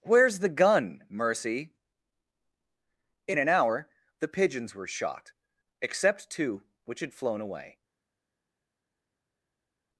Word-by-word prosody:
Where's 235 -1 +7
the 205 +1 +1
gun, 185 +6 +4
Mercy?" 115 +6 -3 1.5
In - - -1
an - - +3
hour 115 +6 +3 0.3
the 155 - -2
pigeons 130 - -1
were 95 -2 -11
shot, - - -6 0.5
except - - +1
two 100 - -4 0.2
which 120 - -10
had 165 -7 -7
flown 105 - -4
away. 105 -3 -11
130 Hz, 100 wpm, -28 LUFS, 110-185 Hz, 1.5 s, Where's